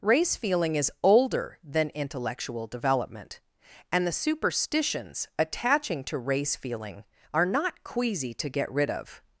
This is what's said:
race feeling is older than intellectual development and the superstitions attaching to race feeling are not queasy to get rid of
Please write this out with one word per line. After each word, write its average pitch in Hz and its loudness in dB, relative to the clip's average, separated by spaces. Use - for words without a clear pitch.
race 254 4
feeling 175 2
is 143 0
older 208 4
than 156 0
intellectual 123 -4
development 117 -2
and 180 2
the 175 0
superstitions 196 -2
attaching 190 0
to 151 -4
race 135 0
feeling 107 -8
are 170 6
not 285 -2
queasy 190 -2
to - -6
get 131 -2
rid 139 2
of 64 -8